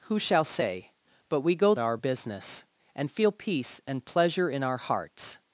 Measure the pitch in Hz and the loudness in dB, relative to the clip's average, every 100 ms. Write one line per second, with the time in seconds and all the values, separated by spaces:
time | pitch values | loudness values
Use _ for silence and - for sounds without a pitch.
0 | - 214 - 175 151 - 110 92 - _ | -2 -4 4 2 2 -2 -2 -4 -12 _
1 | _ _ _ 147 151 170 202 208 117 113 | _ _ _ 0 2 4 4 4 2 0
2 | 135 127 113 98 - - _ _ _ - | -2 -2 -4 -10 -12 -18 _ _ _ -6
3 | 143 - 214 202 - 160 120 - - 131 | -6 2 0 0 -4 -4 -4 -12 -8 -8
4 | - 175 170 165 175 135 131 127 - 110 | 0 2 2 2 -2 0 -2 -4 -2 -2
5 | 80 - - - _ | -4 -14 -18 -18 _